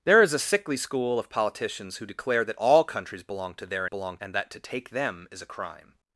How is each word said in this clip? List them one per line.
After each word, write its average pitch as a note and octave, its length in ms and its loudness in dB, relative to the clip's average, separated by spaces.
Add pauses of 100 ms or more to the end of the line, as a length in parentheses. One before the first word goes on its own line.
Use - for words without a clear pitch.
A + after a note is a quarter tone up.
There G#3+ 200 8
is D#3+ 100 4
a D3 60 0
sickly D#3 380 0
school B2 420 -2
of G#2 100 -6
politicians G#2 680 -4
who A2 100 -10
declare A#2 380 0
that G#2+ 100 -6
all C#3 280 8
countries G2 380 -6
belong F#2+ 340 -8
to G2 120 -12
their F#2 180 -2
belong, F#2 340 -6
and G2 160 -12
that G2+ 180 -2
to - 100 -16
take - 300 -10
them A2 380 -4
is - 120 -14
a - 100 -14
crime. D#2+ 440 -12 (200)